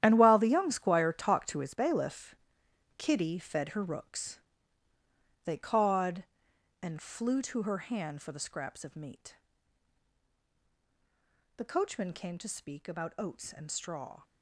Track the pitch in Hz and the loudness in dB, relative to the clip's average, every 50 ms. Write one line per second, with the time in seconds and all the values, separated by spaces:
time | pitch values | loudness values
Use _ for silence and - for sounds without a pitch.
0 | - 220 220 226 226 226 220 208 226 226 269 359 392 330 226 - - 196 175 165 | 8 8 10 10 10 10 10 8 6 4 4 4 2 0 -4 0 2 4 4 4
1 | 165 165 165 - - - 190 - - - - 151 135 135 - - 247 330 320 185 | 4 2 0 -2 2 2 2 2 0 -6 -6 -6 -6 -6 -4 -2 0 0 0 0
2 | 135 - - - - - - _ _ _ _ _ _ _ _ _ _ _ _ - | -2 -4 -6 -12 -18 -20 -20 _ _ _ _ _ _ _ _ _ _ _ _ -6
3 | - - 302 196 170 160 170 180 - - - 156 139 139 - 214 202 170 151 - | 0 0 2 2 0 -2 -2 -6 -8 -4 -4 -4 -2 -2 -4 -6 -4 -4 -6 -8
4 | - _ - - - - - - _ _ _ _ _ _ _ _ _ _ _ _ | -8 _ -10 -10 -10 -10 -14 -16 _ _ _ _ _ _ _ _ _ _ _ _
5 | _ _ _ _ _ _ _ _ _ 175 156 - - - - 226 208 202 196 185 | _ _ _ _ _ _ _ _ _ -8 -8 -6 -4 2 4 4 4 6 4 2
6 | 185 180 175 185 - _ _ _ _ _ _ _ _ _ _ _ - 175 160 156 | 2 0 -4 -6 -12 _ _ _ _ _ _ _ _ _ _ _ -8 -8 -8 -8
7 | - - - - 233 240 262 269 254 - - 233 202 208 202 185 - - 247 214 | -12 -14 -10 -4 -2 0 0 0 -2 -2 -4 -4 -2 -2 -2 -4 -4 -6 -6 -4
8 | 165 151 147 147 - - 143 147 - - - 160 139 - - - - 143 _ 156 | -4 -6 -8 -8 -10 -10 -10 -10 -12 -10 -8 -8 -8 -8 -10 -12 -16 -14 _ -12
9 | 151 143 - _ _ - - _ _ _ _ _ _ _ _ _ _ _ _ _ | -12 -12 -14 _ _ -20 -20 _ _ _ _ _ _ _ _ _ _ _ _ _
10 | _ _ _ _ _ _ _ _ _ _ _ _ _ _ _ _ _ _ _ _ | _ _ _ _ _ _ _ _ _ _ _ _ _ _ _ _ _ _ _ _
11 | _ _ _ _ _ _ _ _ _ _ _ - 226 - - 349 403 415 - - | _ _ _ _ _ _ _ _ _ _ _ -12 -10 -2 0 0 0 0 -2 -6
12 | 196 180 165 - - 180 175 175 - 220 - - _ - 143 147 _ - 180 170 | -6 -6 -6 -10 -10 -10 -10 -10 -10 -10 -12 -10 _ -12 -14 -12 _ -10 -8 -8
13 | 165 160 - - 220 175 - - - - - - 156 151 - - - - 170 147 | -8 -8 -6 -6 -8 -8 -8 -10 -16 -16 -14 -14 -12 -8 -8 -8 -8 -8 -8 -8
14 | 127 - - - - _ _ _ | -8 -12 -14 -20 -20 _ _ _